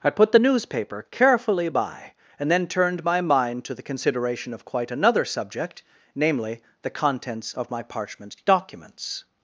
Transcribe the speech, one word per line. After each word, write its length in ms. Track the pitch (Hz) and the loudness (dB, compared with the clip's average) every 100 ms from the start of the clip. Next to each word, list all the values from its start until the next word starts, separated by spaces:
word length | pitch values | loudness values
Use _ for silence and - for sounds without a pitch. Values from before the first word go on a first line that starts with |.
I 60 | 147 | 0
put 220 | - 214 | 4 6
the 80 | 226 | 6
newspaper 680 | 254 254 - 127 104 104 - | 6 2 0 -6 -4 -8 -10
carefully 580 | - 262 240 - 185 170 | 2 4 4 2 0 0
by, 460 | 131 101 76 - _ _ _ | 0 -2 -8 -18 _ _ _
and 140 | 147 | 0
then 160 | 180 180 | 2 2
turned 360 | 185 180 175 | 0 0 0
my 180 | 165 180 | -2 0
mind 420 | 175 139 120 123 123 | 2 2 2 -4 -8
to 80 | |
the 80 | 123 | -10
consideration 720 | - 131 147 123 123 120 123 | -6 -2 0 0 -2 -4 -8
of 120 | 113 - | -12 -6
quite 260 | 123 120 | -6 -4
another 340 | 127 202 220 127 | 2 2 2 -2
subject 580 | - 98 117 - - _ _ _ 139 | -6 -6 -6 -8 -10 _ _ _ -2
namely, 440 | 156 139 110 117 _ _ | 0 0 -4 -8 _ _
the 80 | 131 | -10
contents 640 | - 147 127 - 113 - | -2 -2 -2 -6 -8 -8
of 180 | - 117 | -8 -6
my 140 | 117 | -8
parchment 540 | 117 117 104 - 101 - | -8 -8 -8 -12 -18 -6
documents. 800 | - 185 180 95 82 - - - _ _ | 2 2 2 -18 -20 -16 -12 -12 _ _